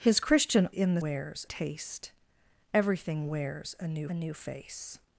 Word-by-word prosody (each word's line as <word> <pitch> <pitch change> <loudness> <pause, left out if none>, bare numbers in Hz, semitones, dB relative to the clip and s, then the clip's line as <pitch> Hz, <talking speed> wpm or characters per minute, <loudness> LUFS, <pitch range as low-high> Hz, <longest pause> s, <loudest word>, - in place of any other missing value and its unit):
His 225 -3 +7
Christian 260 - +6
In 190 -1 +2
the 170 - +1
wears 145 -4 -4
taste; - - -7 0.6
everything 180 -7 +2
wears 145 -2 -5
a 180 - -8
new 155 -2 -4
new 165 -2 -4
face. 155 - -10
170 Hz, 140 wpm, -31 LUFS, 150-200 Hz, 0.6 s, His